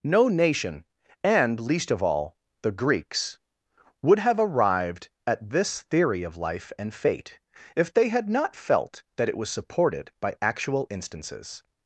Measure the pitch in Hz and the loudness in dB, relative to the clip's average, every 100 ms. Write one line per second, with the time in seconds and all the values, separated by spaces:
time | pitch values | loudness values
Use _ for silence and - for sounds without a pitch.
0 | 143 196 254 170 170 147 92 76 - _ | 2 4 4 4 2 2 -4 -8 -16 _
1 | _ _ 190 214 120 117 117 170 - 101 | _ _ 2 4 4 2 0 -2 0 0
2 | 92 73 76 _ _ _ 110 95 131 104 | 2 0 -4 _ _ _ -4 0 0 0
3 | - - - - _ _ _ _ _ _ | 0 -8 -8 -12 _ _ _ _ _ _
4 | 135 208 214 220 214 131 101 92 90 87 | 4 6 4 0 0 2 2 2 -2 -8
5 | - _ - 113 104 147 202 - - 160 | -16 _ -4 -4 -2 -2 -2 -6 -2 0
6 | 165 92 87 80 82 90 - - 107 - | 2 0 -6 -6 -6 -6 -10 -10 -10 -2
7 | 135 85 - - _ - - - 170 - | -2 -2 -10 -20 _ -20 -6 -2 0 2
8 | 233 240 208 233 311 - - 110 - - | 2 0 0 -2 -2 -8 0 2 0 -14
9 | _ - 113 - 107 - - - 170 76 | _ -4 -4 -2 -6 -8 -6 0 0 0
10 | - _ 101 - 107 - - 135 135 98 | -10 _ -8 -2 -2 -2 -4 -4 -4 -8
11 | - 80 - - - - _ _ | -10 -14 -12 -14 -14 -20 _ _